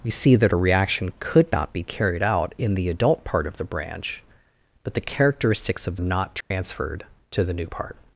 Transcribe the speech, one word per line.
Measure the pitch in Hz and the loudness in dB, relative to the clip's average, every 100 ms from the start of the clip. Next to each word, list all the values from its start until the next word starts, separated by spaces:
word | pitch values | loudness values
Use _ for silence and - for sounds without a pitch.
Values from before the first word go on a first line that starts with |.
We | 117 | 2
see | - 139 | 4 6
that | 120 107 | 6 6
a | 87 | 4
reaction | 92 92 95 - 92 - | 4 4 2 -2 -4 -8
could | - 165 165 | 2 4 4
not | 82 76 | -2 -4
be | 92 | -6
carried | - - 104 85 | -8 -2 -2 0
out | 101 92 82 - | 0 0 -2 -4
in | 110 | -2
the | 95 90 | 0 -2
adult | 85 123 165 | 0 0 0
part | - 82 | -2 -2
of | 78 - | -2 -8
the | |
branch, | 82 82 82 85 - - _ _ _ _ _ _ | -8 -6 -8 -10 -10 -12 _ _ _ _ _ _
but | - | -4
the | - | -4
characteristics | - - 143 - 113 104 - - | -4 0 0 2 0 0 -2 -4
of | - 92 | -4 -4
not | 90 90 95 - | -2 -2 -2 -8
transferred | - 95 92 - - - - - _ | -6 -6 -6 -6 -8 -8 -14 -20 _
to | - | -2
the | 90 | -2
new | 87 | -4
part. | 82 - - - _ | -8 -8 -10 -12 _